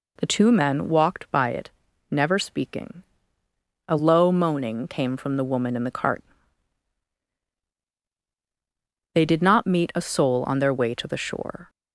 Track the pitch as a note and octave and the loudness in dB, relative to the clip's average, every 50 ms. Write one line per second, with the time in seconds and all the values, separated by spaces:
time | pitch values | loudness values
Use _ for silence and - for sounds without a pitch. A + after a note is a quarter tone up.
0 | _ _ _ - - - - - G3+ A#3 B3 F#3+ C#3+ C#3+ C3+ D3 - - D#3+ D#3 | _ _ _ -6 -4 -2 2 4 4 6 6 4 2 2 0 -2 -2 0 2 2
1 | D#3 E3+ - - - _ - D3 B2+ A#2+ - - - - _ _ _ _ _ _ | 2 2 0 -6 -10 _ -2 0 0 0 -4 -8 -10 -14 _ _ _ _ _ _
2 | _ _ C#3+ D3 C#3+ D3+ F#3 G3+ - - _ - C3+ _ - - - - - F3 | _ _ 0 0 2 2 2 -2 -2 -6 _ -6 -6 _ -8 -12 -12 -12 -16 -20
3 | _ _ _ _ _ _ _ _ _ _ _ _ _ _ _ _ _ - D#3+ D3 | _ _ _ _ _ _ _ _ _ _ _ _ _ _ _ _ _ -4 -2 2
4 | D3+ D#3+ E3 E3 F3 F3+ F3+ F3+ F3 E3 D3+ C#3 C3 A2+ A2 A2+ C#3 F3 - - | 4 4 6 6 6 4 4 2 2 0 0 -2 -4 -4 -6 -6 -8 -8 -4 -4
5 | C3+ B2+ C3 C3 - C#3+ C#3 C#3 C3+ C3 C3+ B2+ B2 B2 B2 A#2 A#2+ B2+ - - | -2 -2 -4 -4 -4 -4 -2 -2 -2 -2 -2 -2 -2 -2 -2 -4 -4 -6 -4 -2
6 | - C#3 A2+ - _ _ _ _ _ _ _ _ _ _ _ _ _ _ _ _ | -2 -2 -2 -4 _ _ _ _ _ _ _ _ _ _ _ _ _ _ _ _
7 | _ _ _ _ _ _ _ _ _ _ _ _ _ _ _ _ _ _ _ _ | _ _ _ _ _ _ _ _ _ _ _ _ _ _ _ _ _ _ _ _
8 | _ _ _ _ _ _ _ _ _ _ _ _ _ _ _ _ _ _ _ _ | _ _ _ _ _ _ _ _ _ _ _ _ _ _ _ _ _ _ _ _
9 | _ _ _ E3+ D#3+ D#3 E3 D#3+ F3+ F#3+ G#3 - - G3 F3+ F3 E3+ - - F3 | _ _ _ 0 2 2 2 2 4 4 4 4 2 0 0 0 0 -2 -4 -8
10 | - - - - D3+ C3 B2 B2 C3 C3+ C3+ C3+ C#3 C#3 C3+ B2 B2 A#2 A#2+ - | -6 -4 0 0 2 2 2 0 -2 -2 -2 0 0 0 0 0 -2 -2 -2 -8
11 | - D3+ - - - - - - - - - - F3+ _ _ _ _ _ | -8 -8 -8 -8 -8 -8 -8 -8 -10 -10 -12 -14 -20 _ _ _ _ _